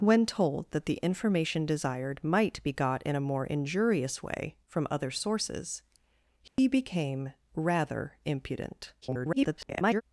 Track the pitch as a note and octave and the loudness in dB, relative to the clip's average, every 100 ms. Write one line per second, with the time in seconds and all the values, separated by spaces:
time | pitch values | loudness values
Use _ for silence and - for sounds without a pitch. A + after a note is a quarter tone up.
0 | G#3 A3+ A3+ - E3+ D#3 E3 D#3 - - | 8 6 4 2 2 2 -2 -4 -2 0
1 | F3 F#3 A3 F3+ D#3+ E3 D#3 D3+ C#3 B2+ | 0 0 2 2 2 0 0 0 -2 -2
2 | C3+ C#3 D3+ F#3+ G#3+ - D3 C#3 C3+ C3 | -4 -4 2 4 2 0 -6 0 0 0
3 | - C#3+ C#3 C3+ C3 D3 C#3+ F3+ A#3 F#3 | 0 -2 0 -2 -2 -2 -2 0 2 2
4 | C3 - - - D#3 - _ F3 D3 D3 | 0 -6 -6 -6 -6 -10 _ -4 -2 -2
5 | C3 - G#3 G#3+ - - - - _ _ | -2 -4 -2 -2 -2 -6 -8 -12 _ _
6 | _ _ _ _ - - C4 C4 B3+ F3 | _ _ _ _ -6 2 4 2 0 -2
7 | C#3+ C3+ C3+ - _ - D#3+ F3 D3 A2 | -2 -2 -6 -10 _ -2 2 2 2 -2
8 | - - - C3+ - C3+ - - - _ | -6 -6 -4 -4 -4 -6 -8 -10 -18 _
9 | - B2 C3 F3 C#4 D3+ - - G3 G#3 | -6 -4 0 0 0 -2 -6 0 2 2
10 | - | -2